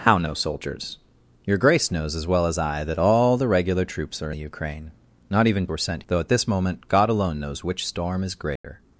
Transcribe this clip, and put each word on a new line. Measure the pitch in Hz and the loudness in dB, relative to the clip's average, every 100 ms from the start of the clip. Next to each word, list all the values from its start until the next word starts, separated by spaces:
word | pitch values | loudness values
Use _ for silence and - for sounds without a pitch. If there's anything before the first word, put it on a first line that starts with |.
"How | 117 98 | 4 4
no | 80 | 2
soldiers?" | 76 80 73 73 65 - - _ _ _ _ | -4 -6 -4 -8 -8 -12 -16 _ _ _ _
"Your | - 98 | -2 4
grace | 127 165 - | 4 4 0
knows | 85 78 | -2 -2
as | 80 | -4
well | 80 90 85 | 0 2 2
as | 82 | 0
I | 78 73 | -2 -2
that | 76 80 | -4 2
all | 92 113 123 123 | 4 4 4 2
the | 131 | 2
regular | 92 90 92 | 2 2 0
troops | 90 - 73 - | -2 -4 -8 -6
are | 78 | -8
the | 76 | -8
Ukraine. | 76 - 78 76 78 - _ _ _ | -10 -8 -8 -8 -14 -20 _ _ _
Not | 101 113 | 2 4
even | 98 90 | 2 -2
were | 80 | -4
sent | - 85 - | -4 -6 -2
though | 87 | -2
at | 80 | 2
this | 123 - | 0 2
moment | 98 92 - - | 0 0 -4 0
God | 98 110 | 2 4
alone | 107 92 76 | 2 0 -2
knows | 73 69 | -6 -6
which | 85 90 - | -4 -4 -6
storm | - 87 92 | -6 -4 -2
is | 95 | -4
greater." | - 76 69 - - _ | -6 -6 -6 -10 -20 _